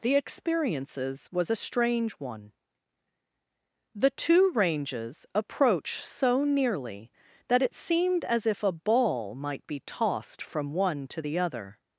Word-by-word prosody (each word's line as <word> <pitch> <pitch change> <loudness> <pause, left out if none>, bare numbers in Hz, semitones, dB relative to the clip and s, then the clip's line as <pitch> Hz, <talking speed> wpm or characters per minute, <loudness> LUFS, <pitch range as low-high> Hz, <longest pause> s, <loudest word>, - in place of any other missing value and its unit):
The 245 +4 +2
experiences 150 - -2
was 180 -2 0
a 225 - +3
strange 235 0 0
one. 110 -6 -10 1.4
The 250 +6 +4
two 360 +6 +5
ranges 145 - -1
approach 215 - +2
so 255 +1 +1
nearly 175 - -1 0.4
that 250 +1 +5
it 260 - +1
seemed 350 0 +1
as 235 -2 0
if 215 -1 0
a 200 - +4
ball 170 - +1
might 145 +1 -6
be 145 -2 -6
tossed - - -3
from 145 -1 -5
one 170 -7 0
to 160 - -6
the 155 +3 -2
other. 115 - -4
185 Hz, 135 wpm, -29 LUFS, -, 1.4 s, two